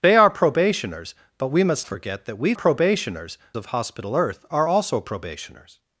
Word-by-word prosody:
They 180 Hz, +5 st, +7 dB
are 215 Hz, -2 st, +10 dB
probationers, 170 Hz, -, 0 dB, 0.2 s
but 130 Hz, -, -3 dB
we 165 Hz, +8 st, +3 dB
must 160 Hz, -8 st, 0 dB
forget 100 Hz, +1 st, -9 dB
that 115 Hz, -4 st, -10 dB
we 185 Hz, -, +1 dB
probationers 205 Hz, -2 st, 0 dB, 0.2 s
of -, -, -8 dB
Hospital -, -, -6 dB
Earth -, -, -1 dB
are 155 Hz, 0 st, +1 dB
also 205 Hz, +3 st, +1 dB
probationers. -, -, -12 dB
170 Hz, 160 wpm, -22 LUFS, 125-200 Hz, 0.2 s, are